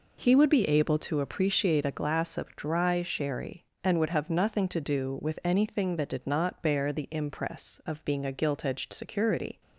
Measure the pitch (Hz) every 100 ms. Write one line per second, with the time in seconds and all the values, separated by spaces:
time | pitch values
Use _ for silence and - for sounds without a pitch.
0 | _ - 247 262 294 277 190 151 - 151
1 | - 147 135 - 190 - 185 151 139 -
2 | 151 160 165 - 143 - 151 165 175 180
3 | 175 - 143 123 127 - _ _ 190 170
4 | 156 165 151 165 208 - 190 170 143 139
5 | 131 135 151 156 175 190 214 - 185 165
6 | 143 127 - 147 170 - 160 143 143 143
7 | - 160 147 - - - - - - 151
8 | - 143 139 135 156 143 143 131 - -
9 | - - 226 143 117 - _